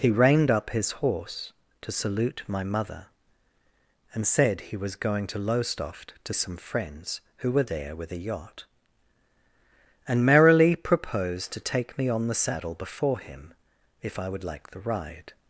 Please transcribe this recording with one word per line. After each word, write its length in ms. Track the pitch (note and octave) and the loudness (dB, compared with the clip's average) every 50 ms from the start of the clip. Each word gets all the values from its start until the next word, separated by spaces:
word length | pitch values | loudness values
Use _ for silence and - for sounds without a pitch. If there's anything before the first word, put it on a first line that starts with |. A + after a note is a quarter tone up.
He 80 | - B2 | 4 4
reined 400 | G#2 A2 B2 C3+ C#3+ D#3 D#3 C3+ | 6 6 6 8 8 6 6 4
up 220 | A#2 G#2+ - - | 2 2 0 -2
his 220 | - A2+ G#2 - - | -2 -2 -2 -2 -4
horse 600 | - - C3+ G2 E2 - - - - - - _ _ _ _ _ _ | -2 0 0 0 -2 -6 -10 -12 -14 -14 -16 _ _ _ _ _ _
to 100 | - - | -14 -10
salute 500 | - - - G#2+ G2 G#2+ A#2 C3 - - - | -8 -4 -4 -2 -2 0 -2 -2 -4 -8 -8
my 160 | - G2+ F#2+ F#2+ | -6 -4 -4 -2
mother, 420 | G2 G2+ A2 G#2 E2 D#2+ D#2+ - _ _ _ _ _ _ _ _ _ _ _ _ _ _ _ _ _ _ _ _ _ - | -2 -2 -2 -2 -4 -8 -14 -16 _ _ _ _ _ _ _ _ _ _ _ _ _ _ _ _ _ _ _ _ _ -6
and 100 | A2+ G#2 | -4 -2
said 360 | - - - C#3 A#2 G2 - | 0 2 4 4 2 2 -2
he 160 | - - - | -8 -10 -8
was 180 | G2 G2 G2 F#2 | -6 -6 -6 -6
going 320 | - - A2 G#2 G#2 G2+ | -4 -4 -2 -2 -2 -4
to 120 | F#2 - G#2 | -4 -6 -6
Lowestoft 760 | G2+ G#2+ A#2 B2 A#2 - - - D#2+ D2+ - - - - - _ _ | -2 -2 0 0 -2 -2 -4 -6 -6 -8 -8 -16 -20 -20 -20 _ _
to 100 | - | -8
some 260 | G2+ - - F#2+ F2+ | -6 -6 -4 -6 -8
friends 640 | E2+ - - - B2 G2+ D#2 D2 D2+ F2+ - - - _ _ _ | -10 -10 -6 -4 -4 -4 -4 -10 -12 -10 -10 -10 -10 _ _ _
who 140 | _ - B2+ | _ -4 0
were 120 | B2 C#3 C3+ | 0 0 0
there 320 | - E2+ D2+ C#2+ D2 D#2 | 0 -4 -6 -6 -8 -8
with 160 | D#2+ E2 D#2+ | -8 -8 -8
a 80 | F2+ F2 | -8 -8
yacht, 460 | F2+ G#2+ G#2+ D#2+ D#2 F#2+ _ - - _ _ _ _ _ _ _ _ _ _ _ _ _ _ _ _ _ _ _ _ _ _ _ _ _ _ _ _ | -6 -6 -6 -6 -8 -14 _ -20 -20 _ _ _ _ _ _ _ _ _ _ _ _ _ _ _ _ _ _ _ _ _ _ _ _ _ _ _ _
and 160 | - B2 B2 A#2+ | 0 2 4 6
merrily 520 | C3 C#3+ D3+ D#3+ D#3+ E3 D#3+ E3 E3+ E3+ | 8 8 10 10 10 10 8 6 6 4
proposed 760 | - _ - F3 D#3+ - - - G#2 F#2 F2+ F2+ F#2 - - - | 0 _ 0 0 2 2 -4 -2 -2 -2 -2 -4 -6 -8 -10 -12
to 60 | G#2 | -10
take 380 | - - - B2+ A#2 - - | -6 -2 -2 -2 -2 -4 -6
me 100 | - C3 | -4 -2
on 200 | B2+ A#2 A2+ A#2 | 0 0 0 -2
the 80 | A#2 A2 | -2 -2
saddle 400 | - - - E2 D#2+ E2 E2 E2 | -2 -2 -2 -4 -4 -6 -6 -6
before 420 | - F#2 - - - D3 C#3 B2+ | -6 -10 -12 -6 -2 0 0 0
him 380 | G#2 - - C#2 C2+ C#2+ E2+ - _ _ _ _ _ _ _ _ _ - | -2 -6 -14 -14 -14 -16 -18 -20 _ _ _ _ _ _ _ _ _ -10
if 160 | G#2 - - | -6 -6 -4
I 100 | F#2 | -6
would 160 | F#2+ F#2+ F#2 F#2 | -4 -6 -4 -6
like 280 | E2+ D#2 - _ - | -6 -8 -8 _ -16
the 100 | - G2 | -16 -8
ride. 500 | G2+ A#2 A2+ G2 D#2 D2+ D2+ D#2+ - - - _ _ | -4 -4 -4 -4 -4 -8 -12 -14 -18 -20 -20 _ _